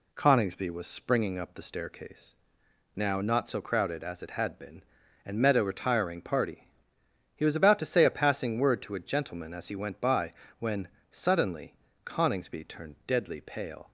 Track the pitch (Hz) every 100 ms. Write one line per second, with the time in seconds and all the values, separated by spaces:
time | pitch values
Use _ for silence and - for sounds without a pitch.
0 | _ - 151 127 101 - 92 85 - -
1 | - 123 104 92 87 - - 87 85 -
2 | - - - _ _ _ _ _ _ -
3 | 104 98 104 117 - 107 - 113 95 82
4 | 85 90 85 - 107 - 73 82 _ _
5 | _ _ - 104 139 127 98 - 127 120
6 | 90 85 - 139 92 78 _ _ _ _
7 | _ _ _ _ 151 151 196 208 156 175
8 | 151 - 147 135 123 113 139 117 - 98
9 | - 143 - 87 80 87 - 98 104 95
10 | 123 120 85 - - _ 113 104 90 _
11 | _ - - 185 107 80 76 _ _ _
12 | - - 165 98 - 82 78 - 80 69
13 | - 127 95 78 - - 90 76 -